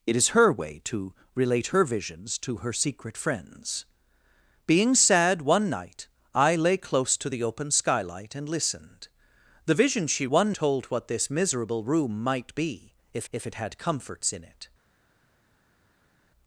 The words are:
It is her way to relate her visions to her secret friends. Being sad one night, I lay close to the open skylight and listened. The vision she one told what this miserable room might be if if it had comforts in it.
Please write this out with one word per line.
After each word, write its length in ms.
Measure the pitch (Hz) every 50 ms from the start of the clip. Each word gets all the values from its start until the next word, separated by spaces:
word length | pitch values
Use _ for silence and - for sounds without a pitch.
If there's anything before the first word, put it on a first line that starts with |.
| _
It 80 | - 117
is 140 | 123 - -
her 220 | - 226 233 202
way 300 | 131 98 80 78 76 85 _
to 280 | - - 104 95 95 - _ _ _ _
relate 320 | 123 131 123 123 123 117
her 180 | - - 190 190
visions 520 | 127 117 104 - - 85 78 98 - - -
to 180 | - - 120
her 160 | 95 104 120 110
secret 420 | - - 147 127 - - 113 -
friends. 720 | - - 170 135 95 71 - - - - - - - - _ _ _ _ _ _ _ _ _ _ _ _ _ _ _ _
Being 300 | - 160 175 214 247 262
sad 460 | 247 - - 202 175 170 180 196 170
one 280 | 139 135 165 208 214 190
night, 380 | 127 90 87 - _ - - _ _ _ _ _ _
I 220 | 131 139 156 170
lay 220 | 165 160 175 190
close 400 | 185 - - - 131 127 - -
to 120 | - -
the 160 | 143 135 113 117
open 260 | 113 - - 147 147
skylight 640 | - - - 160 135 113 98 87 85 92 104 113 -
and 140 | 143 147
listened. 600 | 147 165 156 - - - 82 82 - - _ - _ _ _ _ _ _ _ _ _ _ _ _
The 80 | - 160
vision 340 | 147 254 285 - 233 165
she 180 | 135 - - 143
one 280 | 120 139 165 208 214 190
told 320 | - 160 143 139 131 -
what 220 | - 131 117 -
this 240 | - 120 107 - -
miserable 520 | 139 160 196 175 143 123 113 98 117 113 104
room 400 | 117 156 165 147 120 104 107 117
might 300 | 131 135 131 117 - -
be 380 | 143 160 165 113 - - - _ _ _ _ -
if 160 | 120 - -
if 160 | - 117 -
it 80 | 117 -
had 240 | - 113 98 - -
comforts 540 | - 170 160 127 - - 90 - - -
in 100 | 104 90
it. 260 | 82 85 _ _ - _ _ _ _ _ _ _ _ _ _ _ _ _ _ _ _ _ _ _ _ _ _ _ _ _ _ _ _ _ _ _ _ _ _ _ _